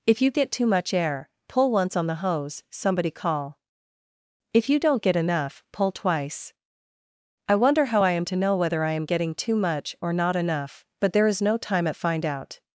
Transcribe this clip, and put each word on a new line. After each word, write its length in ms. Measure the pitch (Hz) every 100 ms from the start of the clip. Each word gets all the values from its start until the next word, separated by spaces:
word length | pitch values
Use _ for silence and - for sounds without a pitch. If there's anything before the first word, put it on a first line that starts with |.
| -
"If 140 | 220
you 100 | 262
get 200 | 277 269
too 140 | -
much 280 | 240 185 -
air, 360 | 180 165 139 143 _ -
pull 240 | 254 262
once 240 | 214 180
on 120 | 185 165
the 80 |
hose," 480 | 160 190 160 143 - _
somebody 420 | - 196 180 165
call; 480 | - 175 151 143 - _ _ _ _ _ _ _ _ _
"if 160 | 233 247
you 100 | 294
don't 240 | 311 262
get 120 | 190
enough, 480 | 170 165 170 139 - _
pull 200 | - 196
twice." 640 | - 185 160 143 - - _ _ _ _ _ _ _ _ _ -
I 80 |
wonder 300 | 202 247 294
how 180 | 269 226
I 100 | 190
am 120 | 175 175
to 100 | 185
know 200 | 196 190
whether 280 | 170 160
I 80 | 156
am 140 | 160 156
getting 280 | 170 165
too 220 | 160 - 220
much 400 | 185 151 - -
or 120 | 175
not 240 | 175 175 180
enough, 500 | 170 151 139 - _ _
but 120 | 196
there 140 | 208 214
is 160 | 196
no 160 | 202 226
time 300 | - 190 170
at 80 | -
find 280 | 175 165
out. 360 | 156 139 135 - _